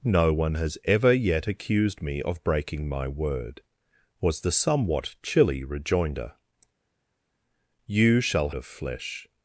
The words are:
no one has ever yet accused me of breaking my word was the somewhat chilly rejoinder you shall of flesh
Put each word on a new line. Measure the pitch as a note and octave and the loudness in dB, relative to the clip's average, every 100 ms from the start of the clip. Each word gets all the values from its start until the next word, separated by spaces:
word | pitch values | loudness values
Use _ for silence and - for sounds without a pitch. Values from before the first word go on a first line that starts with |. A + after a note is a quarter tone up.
no | B2 F#2 E2 | 4 4 4
one | D#2 D#2+ | 2 0
has | D#2+ D#2+ - | 0 -4 -4
ever | - G#2+ B2 | 0 4 4
yet | B2+ G#2+ D#2+ G#2 | 4 2 0 -2
accused | G2 - G#2 G#2 - | -6 -2 0 0 -2
me | D2 C#2+ | -6 -4
of | B1+ F2 | -4 -4
breaking | - D2+ - D2+ D2+ | 0 0 -2 -6 -4
my | C2+ C2+ | -4 -6
word | C#2+ D2+ C2+ A#1 - _ _ _ _ _ _ | -4 -4 -4 -8 -14 _ _ _ _ _ _
was | - - | -2 0
the | - | -2
somewhat | - - D3 G2+ D2 - - | 0 0 0 0 -2 -4 -12
chilly | - E3 A2 C2+ | -2 2 4 2
rejoinder | C2+ C#2+ C#2+ F2+ D#2+ C2+ A1+ _ _ _ _ _ _ _ _ _ _ _ _ _ _ _ - | -6 -8 0 0 0 -4 -10 _ _ _ _ _ _ _ _ _ _ _ _ _ _ _ -4
you | G2+ A2+ A#2+ | 4 6 4
shall | - E2 D2 | 2 0 0
of | C#2 | -4
flesh | - - C#2 A#1+ - - - _ | -12 -10 -10 -8 -12 -14 -18 _